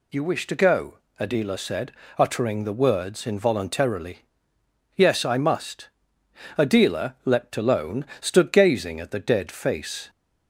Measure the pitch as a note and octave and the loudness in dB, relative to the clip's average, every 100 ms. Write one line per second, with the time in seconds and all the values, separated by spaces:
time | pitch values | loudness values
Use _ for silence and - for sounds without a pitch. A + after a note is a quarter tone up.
0 | _ C#3 D#3 D#3 - D#3 F#3+ C3 C#2+ _ | _ -6 -4 -6 -6 2 4 4 -2 _
1 | _ _ G#2+ A#2 G2+ F#2 - F#2 B2+ - | _ _ -4 -2 -4 -6 -6 -6 -6 -12
2 | - - C#3 - A#2 G#2 G#2 G#2 C3+ F#2+ | -16 0 0 2 -2 -2 -4 0 2 2
3 | F#2 G#2 A#2+ G#2 A#2 A2 F#2+ - C3 F#2+ | -4 -8 -8 -2 0 0 -2 0 0 -2
4 | E2+ F2 _ _ _ _ _ _ _ - | -10 -14 _ _ _ _ _ _ _ 4
5 | F3+ - C3+ B2+ D#3 B2+ - - - _ | 4 4 0 0 2 0 -6 -18 -20 _
6 | _ _ _ _ - - C#3 A#3 F3+ D#2+ | _ _ _ _ -8 -2 4 6 4 2
7 | A#2+ _ - A#2+ - - A2 G#2 D#2 A2+ | -8 _ 0 0 0 -4 0 0 -2 -8
8 | D3 - - F#3 E3+ G3 G3 A2+ F2 D#2+ | -10 -10 2 2 4 4 4 2 -4 -10
9 | E2+ G2+ - A2 F2 - C#3+ E2+ - - | -8 -6 0 0 -2 -6 -6 -6 -8 -14
10 | - _ _ _ | -16 _ _ _